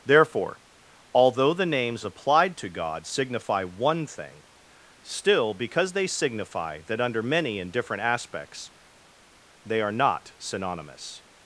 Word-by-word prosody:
Therefore 155 +2 +5 0.5
although 130 +3 +6
the 195 +2 0
names 120 -8 0
applied 150 - +3
to 100 - -8
God 80 -2 -6
signify 120 -4 -2
one 145 - -1
thing, - - -14 0.6
still 105 - +2
because 165 - -1
they 195 -1 0
signify 100 - -3
that 110 +7 -3
under 120 -2 0
many 130 - 0
and 90 0 -9
different 120 -1 -3
aspects, 120 +1 -3 0.9
they 110 0 0
are 105 - 0
not 125 +7 +1
synonymous. 90 -5 -8
120 Hz, 125 wpm, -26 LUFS, 100-145 Hz, 0.9 s, although